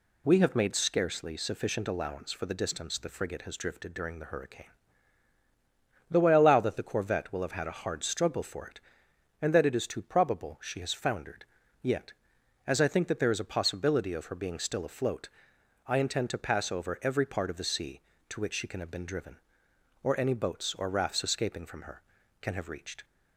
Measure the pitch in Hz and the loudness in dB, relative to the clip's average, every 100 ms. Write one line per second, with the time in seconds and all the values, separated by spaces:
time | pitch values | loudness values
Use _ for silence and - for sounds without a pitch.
0 | _ _ 143 190 170 120 101 - - - | _ _ 4 6 6 4 2 0 0 0
1 | 85 - 82 78 - 107 113 - 101 90 | 0 -4 -8 -6 -6 -2 -2 -2 -2 -2
2 | 73 71 - - 92 95 98 - 82 - | -4 -6 -12 -8 -6 -2 -2 -4 -8 -8
3 | - - 92 85 - - 90 - 90 85 | -8 -6 -6 -6 -10 -6 -6 -6 -12 -6
4 | 85 82 78 69 65 - - _ _ _ | -8 -8 -10 -10 -10 -18 -20 _ _ _
5 | _ _ _ _ _ _ _ _ _ _ | _ _ _ _ _ _ _ _ _ _
6 | _ 170 170 156 156 131 104 - - 110 | _ 6 8 10 10 10 6 -2 -2 -2
7 | 98 92 - 92 90 - 80 - - 78 | 2 0 0 -4 -4 -4 -6 -6 -6 -4
8 | - - 170 104 82 - - - _ _ | -4 0 0 0 -6 -10 -12 -18 _ _
9 | _ _ _ _ 151 165 147 120 - - | _ _ _ _ 4 6 6 2 -2 -8
10 | - 180 175 98 78 73 - 95 87 - | 0 4 4 0 -6 -10 -10 -8 -6 -2
11 | 147 101 71 - - _ _ _ 127 98 | -2 -2 -8 -16 -20 _ _ _ 0 0
12 | - - _ _ _ _ - 131 147 185 | -2 -20 _ _ _ _ -2 4 4 4
13 | 175 156 123 101 - 117 101 98 143 143 | 0 2 2 2 0 0 0 0 2 2
14 | 95 82 - 90 95 85 - 104 80 - | 0 -6 -6 -6 -6 -4 -4 -4 -6 -2
15 | 123 85 - _ _ _ _ _ - 131 | -2 -2 -10 _ _ _ _ _ -2 0
16 | 135 139 123 - - 107 - 92 87 87 | 2 0 -2 -4 0 0 0 -4 -4 -4
17 | 131 135 135 - 92 87 87 - 76 69 | 0 0 0 -2 -4 -4 -4 -4 -6 -10
18 | _ _ _ - 104 - - 95 85 87 | _ _ _ -6 -4 -4 -6 -8 -8 -8
19 | 87 92 - 69 _ _ _ _ _ _ | -6 -6 -8 -20 _ _ _ _ _ _
20 | 127 135 131 120 101 - - - 95 98 | 0 2 0 0 -2 -2 -6 -4 0 2
21 | 87 - - - 107 85 85 80 - - | 2 0 -2 0 -2 -4 -12 -12 -14 -16
22 | _ _ _ _ - 90 - 73 - - | _ _ _ _ -6 -4 -6 -10 -10 -14
23 | - _ _ | -18 _ _